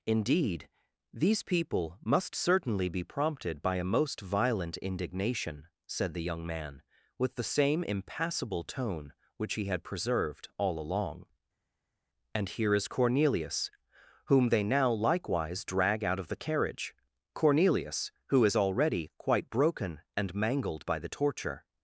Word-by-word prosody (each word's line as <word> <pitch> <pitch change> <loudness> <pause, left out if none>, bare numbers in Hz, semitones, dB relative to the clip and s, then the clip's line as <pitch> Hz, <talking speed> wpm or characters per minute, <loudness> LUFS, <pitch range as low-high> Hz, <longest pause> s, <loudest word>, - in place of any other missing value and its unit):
"Indeed, 110 - +1 0.5
these 210 +7 +3
people 105 - -1
must 120 - +2
certainly 120 - +2
be 90 +1 -3
prompted 140 - -3
by 95 0 +1
a 90 +1 -1
most 150 -6 +1
violent 100 -3 0
indignation," 95 -3 -3 0.2
said - - -2
the 85 - -4
young 85 -1 -4
man, 80 -4 -6 0.4
with 130 0 0
the 120 - -2
same 145 +4 +3
impassible 105 - -3
tone 85 - -5 0.2
which 110 - -2
he 105 - -2
had 90 -3 -2
preserved - - -2
all 95 -5 0
along. 75 -1 -3 1.1
"And 100 -3 0
here 105 0 +2
is 100 - +1
Cornelius, 130 +4 +2 0.5
whom 130 -3 +6
they 110 -3 +4
now 130 +3 +3
likewise 105 - 0
drag 100 +3 +2
out 95 +2 +1
of 90 - -7
the - - -4
carriage, - - -2 0.4
Cornelius, 155 +3 +3 0.2
who 130 -5 +6
is 100 - +3
already 95 - +2
quite - - +1
broken 110 - +1
and 100 -2 -2
mangled 110 - -1
by - - 0
the - - -8
torture. 145 -1 -2
105 Hz, 140 wpm, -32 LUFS, 90-135 Hz, 1.1 s, whom